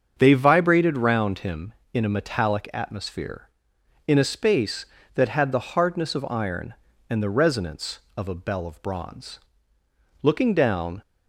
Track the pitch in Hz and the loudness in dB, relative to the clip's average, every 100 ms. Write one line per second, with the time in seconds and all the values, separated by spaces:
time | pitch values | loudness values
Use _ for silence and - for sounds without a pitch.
0 | _ _ 131 139 143 165 175 170 170 139 | _ _ 6 8 6 4 4 2 2 2
1 | 117 117 104 95 98 80 92 _ _ 127 | 2 2 0 -2 -6 -8 -10 _ _ -2
2 | 107 101 - - 110 101 - - - 104 | 0 -2 -4 -2 0 0 -4 -10 -10 -10
3 | - - 76 - _ _ _ _ _ _ | -10 -10 -10 -12 _ _ _ _ _ _
4 | - 143 135 - 220 185 101 - - _ | 0 2 2 -2 0 2 0 -6 -14 _
5 | _ - 123 147 139 127 - 175 175 175 | _ 0 0 2 0 -2 -2 -2 0 -2
6 | 160 143 135 117 101 87 - - _ _ | -6 -6 -4 -4 -4 -6 -10 -16 _ _
7 | _ 113 104 104 165 123 85 - - - | _ -2 0 2 2 0 -6 -8 -12 -14
8 | _ - 95 87 110 95 85 - 101 92 | _ -10 -8 -6 -6 -6 -6 -10 -8 -8
9 | 80 - - - _ _ _ _ _ _ | -10 -14 -18 -20 _ _ _ _ _ _
10 | _ _ 143 151 254 175 123 92 85 95 | _ _ 0 2 2 4 2 2 -4 -8
11 | _ _ | _ _